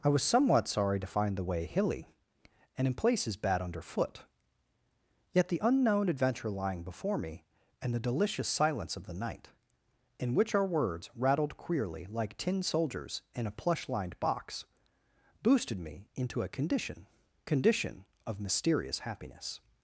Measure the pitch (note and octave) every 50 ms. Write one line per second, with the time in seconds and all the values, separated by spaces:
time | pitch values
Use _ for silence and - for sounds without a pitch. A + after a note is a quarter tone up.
0 | - D3 C#3+ C#3 - - - B3+ D4 A#3 D3 A#2+ G#2 - - A2 G2+ G2 G2+ G2
1 | F#2+ - - G#2 G#2 G#2 G2 F#2+ F2+ F2 F2+ E2 E2+ E2 - F3+ G#3 E3+ E2 B1+
2 | - - _ _ _ _ _ _ _ - _ _ _ _ _ - C3 C3 B2+ -
3 | - A#3 B3+ - - A2+ G2 - - G2 F#2 F2+ F2+ F2+ E2+ E2 - - - G3+
4 | D3+ - - - - _ _ _ _ _ _ _ _ _ _ _ _ _ _ _
5 | _ _ _ _ _ _ _ F3+ F3 F3 F3+ - - A#3 C4 C4+ B3+ A3+ G#3 G3+
6 | G#3 F#3+ D3+ C3 C3 C3 B2+ - - A2 G2 G2 F#2+ F#2+ F#2+ F2 E2+ E2+ E2 -
7 | - G3 G#3 D3+ F2+ D#2+ D#2 - _ _ _ _ _ _ _ _ - B2 A#2 A#2
8 | G#2 A#2+ A#2+ D#3 G3+ G#3 - - - - - - D3+ D#3+ D3+ A2+ F2 - - G2
9 | F2+ - E2+ F2+ A2+ A2+ - - - - _ _ _ _ _ _ _ _ _ _
10 | _ _ _ - C3 B2 A#2+ E3+ A3 G#3+ - G3+ G3 F#3+ F3 D#3 B2+ F#2+ E2+ E2+
11 | - - _ A2+ A#2+ C3 C#3+ D#3 D3+ D3 - - - - F3 D3 A2 F2+ D#2+ D#2+
12 | E2+ F#2+ G#2+ A#2 A2+ G#2+ - - - - F#3+ F#3+ F3+ - - D#3+ E3 C#3 - F2
13 | C#2 - - - _ _ _ B2+ A#2 G#2 - - - F3 E3+ - - - B2+ G#2+
14 | F#2 F2 - _ - E3 A#2+ - - - - - - _ _ _ _ _ _ _
15 | _ _ _ _ _ _ _ _ - A3 C#4 C4 - - A2+ F#2 E2+ D#2 D2+ F#2+
16 | G2+ _ _ - B2+ B2 - B2 G2 F2+ - - C#3 F3 C#4 C4 - - - -
17 | F#2 _ _ _ _ _ _ _ _ - D#3+ C3+ C#3 A3 A3 - - - G#1+ -
18 | G2 _ _ _ _ - G#2+ F#2+ G#2 F#2 - - - E3 D#3+ A2+ C#2 C2+ - -
19 | - A#2 G#2 - - - - - - - - - _ _ _ _